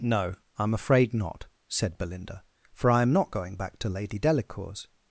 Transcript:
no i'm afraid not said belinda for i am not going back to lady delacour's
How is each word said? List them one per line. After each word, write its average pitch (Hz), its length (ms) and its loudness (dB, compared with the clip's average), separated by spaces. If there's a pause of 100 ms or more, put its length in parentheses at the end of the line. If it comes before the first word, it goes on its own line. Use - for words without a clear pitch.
no 104 340 0 (220)
i'm 107 160 0
afraid 127 400 4
not 104 340 -4 (200)
said 87 300 -4
belinda 90 460 -10 (300)
for - 160 2
i 120 140 6
am 123 100 4
not 185 180 2
going 92 240 -6
back 92 240 -8
to 110 100 -2
lady 98 280 -6
delacour's 104 720 -2 (220)